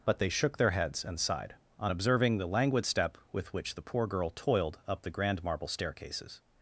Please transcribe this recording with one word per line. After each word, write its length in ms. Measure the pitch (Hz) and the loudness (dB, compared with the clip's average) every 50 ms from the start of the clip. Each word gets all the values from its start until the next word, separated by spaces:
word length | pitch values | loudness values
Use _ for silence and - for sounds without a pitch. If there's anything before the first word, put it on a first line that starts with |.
| _ | _
But 140 | - 104 - | 2 2 2
they 100 | 101 90 | 2 0
shook 280 | - - - 143 - | 2 2 0 0 2
their 140 | - 123 104 | 4 2 4
heads 340 | 90 95 87 73 - - - | 4 2 0 0 -2 -6 -6
and 140 | - 87 80 | -6 -4 -2
sighed, 360 | - - 92 67 50 - - - _ _ _ - | -2 -2 -2 -4 -4 -10 -14 -18 _ _ _ -4
on 120 | 107 101 | -2 -2
observing 480 | 92 87 98 120 127 117 123 120 113 | -2 2 2 4 4 6 6 4 4
the 100 | 101 92 | 2 0
languid 380 | 85 92 113 135 139 131 123 104 | 0 0 2 2 4 2 2 0
step 320 | - - 101 87 80 - - - _ | 2 2 2 0 0 -2 -10 -18 _
with 200 | - 98 90 - | -4 -4 -4 -2
which 240 | - 90 - - - | -6 -6 -6 -6 -10
the 60 | - | -10
poor 240 | - - - 120 117 | -10 -4 -2 -2 0
girl 260 | 101 98 92 87 82 | 0 0 -2 -2 -2
toiled 460 | - - - 143 123 98 85 78 80 - _ | -4 -2 2 4 4 4 4 0 -4 -8 _
up 140 | - 98 - | -6 -6 -4
the 80 | - 90 | -4 -8
grand 340 | 82 - 98 101 98 85 82 | -2 0 0 0 0 0 -2
marble 240 | 87 80 73 76 | -4 -2 -2 -4
staircases. 760 | 73 - - 92 78 71 - - - - - - - - - _ _ _ _ | -8 -6 -4 -6 -6 -6 -8 -12 -10 -10 -10 -10 -12 -18 -20 _ _ _ _